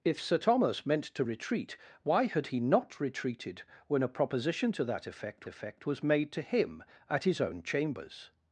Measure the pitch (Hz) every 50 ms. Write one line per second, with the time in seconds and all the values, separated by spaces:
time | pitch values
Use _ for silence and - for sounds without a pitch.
0 | _ 170 151 - - - 180 156 - 220 233 - 208 127 104 - - 139 151 151
1 | 147 - _ - 135 113 113 - - - 247 185 110 - - - - - - -
2 | _ 143 160 208 262 226 - 160 - - 131 123 120 127 175 - - - - -
3 | 147 127 - - - 131 117 - - - 90 - - _ - - _ _ 147 135
4 | 131 123 - - 147 123 - 127 117 160 165 - - 240 - - 135 117 110 85
5 | - - 98 - - 104 - _ - - - - - 107 - _ - 147 143 -
6 | - 147 151 147 151 147 - 165 147 - - 240 180 - 80 80 - _ - -
7 | _ _ 147 139 - 185 165 - 131 92 87 87 80 - - 143 151 156 123 -
8 | 73 - - - - - _ _ _ _